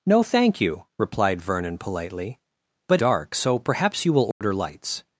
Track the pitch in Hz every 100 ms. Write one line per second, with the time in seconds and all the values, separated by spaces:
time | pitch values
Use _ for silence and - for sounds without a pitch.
0 | - 220 226 240 240 - 92 76 - -
1 | 110 - 98 90 85 92 87 87 - 90
2 | 85 90 95 127 _ _ _ _ - 185
3 | 120 95 - - 131 123 - 127 202 -
4 | 175 147 113 - 107 98 82 73 - -
5 | _